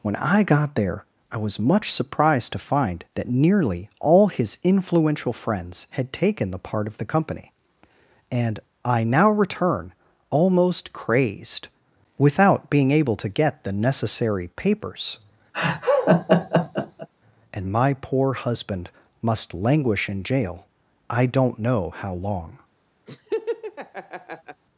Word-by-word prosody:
When 105 -2 -2
I 200 - +3
got 150 -4 +2
there 100 -8 -3 0.3
I - - -6
was 105 -2 -4
much 170 - +3
surprised 140 -1 +2
to 100 - -6
find 95 -7 -2
that - - -6
nearly 130 - +2
all 180 +8 +7
his 115 - -2
influential 170 -7 +2
friends 90 -6 -3
had 130 -1 -5
taken 180 - -1
the 95 - -9
part 105 +2 -5
of 110 - -11
the 115 - -6
company, 160 +7 -4 0.8
and 115 -4 -2 0.2
I 120 -2 +1
now 135 - +5
return 180 - 0 0.4
almost 180 +4 +2
crazed, 115 -2 -1 0.5
without 160 +7 +4
being 140 -2 +3
able 150 -7 +3
to 110 - -6
get 145 +7 0
the 100 - -5
necessary 110 -4 0
papers, 200 - -3 2.3
and 95 -2 -7
my 130 +5 +3
poor 135 0 -1
husband 105 -7 -4 0.3
must 115 -1 -2
languish 115 - +1
in 100 -2 -6
jail, 95 -4 -3 0.4
I 120 +2 +2
don't 125 -2 +1
know 115 -2 -1
how 100 -2 -7
long." 90 -2 -7
125 Hz, 120 wpm, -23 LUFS, 105-150 Hz, 2.3 s, all